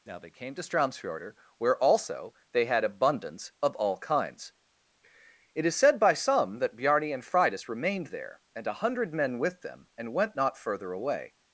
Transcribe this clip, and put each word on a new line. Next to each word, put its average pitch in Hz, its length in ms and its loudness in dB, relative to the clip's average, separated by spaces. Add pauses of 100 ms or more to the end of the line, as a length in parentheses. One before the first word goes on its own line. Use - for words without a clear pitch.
Now 90 140 -12
they 85 100 -16
came 131 260 -12
to 175 60 -10
Straumsfjordr, 107 720 -2 (240)
where 120 200 4
also 117 560 2 (200)
they 120 120 4
had 117 180 2
abundance 101 680 0 (100)
of 143 140 0
all 101 220 0
kinds. 98 560 -4 (1000)
It 156 120 -4
is 165 100 2
said 277 240 6
by 196 140 6
some 151 460 0
that 123 160 0
Bjarni 147 380 2
and 127 100 -8
Freydis 147 440 0
remained 156 400 -4
there, 71 360 -12 (120)
and 113 140 -6
a 104 60 -2
hundred 233 400 -2
men 131 240 0
with 180 240 -2
them, - 260 -14 (100)
and 117 160 -8
went 208 220 -2
not 135 200 0
further 98 360 -6
away. 95 420 -6 (200)